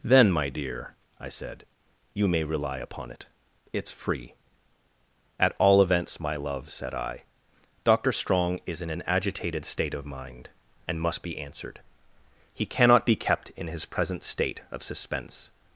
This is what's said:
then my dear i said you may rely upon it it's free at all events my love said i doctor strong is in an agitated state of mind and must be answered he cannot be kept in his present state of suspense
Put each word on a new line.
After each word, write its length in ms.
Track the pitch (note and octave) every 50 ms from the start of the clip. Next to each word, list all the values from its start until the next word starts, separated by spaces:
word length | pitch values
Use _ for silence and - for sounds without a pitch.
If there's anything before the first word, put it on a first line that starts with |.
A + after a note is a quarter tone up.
| -
then 280 | G#2 B2+ C3 A#2+ G2+
my 180 | F2 D#2 D2 C#2
dear 460 | C2 D2+ C#2 C2 B1 A#1+ A#1 - - _ _ _ _ _
i 100 | - B1+
said 360 | - - C#2 B1 A1+ A#1+ - _ _ _ _ _ _ _ _ _ _
you 140 | G#2 G#2
may 160 | F#2 E2+ E2 D#2
rely 360 | D2 D#2 D2+ D2 C#2 C2+ C2+
upon 320 | A#1+ - - - B1+ A#1+
it 160 | A#1 _ - _ _ _ _ _ _ _ _ _
it's 200 | - G2+ F#2 -
free 420 | - - - - D#2+ C2+ A#1+ A#1 - _ _ _ _ _ _ _ _ _ _ _ _ _ _ _ _ _ _ _ _ -
at 160 | F#2 F#2 - -
all 220 | F#2 G2 G2 G2
events 380 | G2 F2 F2+ F2 E2+ - - -
my 160 | E2 D2+ D2+
love 360 | D2 C#2+ C#2+ C#2+ C2+ C#2 C#2+
said 220 | - - C2+ C2 C2
i 300 | B1 A#1+ A#1 A#1+ B1 - _ _ _ _ _ _ _ _ _ _ _ _
doctor 280 | A#2 A2 - - C3+
strong 500 | A#2+ - - - G2 F2+ F2 F2+ F2+ F2 _
is 160 | - E2 D#2+
in 80 | E2+ E2
an 140 | D#2+ E2+ -
agitated 580 | - F2+ F#2+ F#2 G2 - - - F2 D2+ D#2 C#2+
state 300 | - - - D#2+ D2 -
of 120 | C#2+ C#2
mind 440 | C#2+ C#2 C2 C2 C2 B1+ B1 - - _ _ _ _ _ _ _
and 120 | - E2 E2
must 220 | E2 E2 D#2+ -
be 160 | - F2 - -
answered 420 | D2 C#2+ D#2 - - C2 - - - - _ _ _ _ _ _ _ _ _ _ _ _ _
he 120 | - A2+
cannot 400 | - - - A#2+ A#2+ A#2+ A#2+ -
be 100 | - A2
kept 360 | - - - F2 - - -
in 160 | - - F2
his 180 | E2 E2 E2 -
present 380 | _ - - F2 F2+ F#2 E2+ -
state 380 | - - - D#2+ C2+ A#1 - - _
of 120 | - - -
suspense 680 | - F2+ - - - D2+ C#2 A#1 - - - - - _ _ _ _ _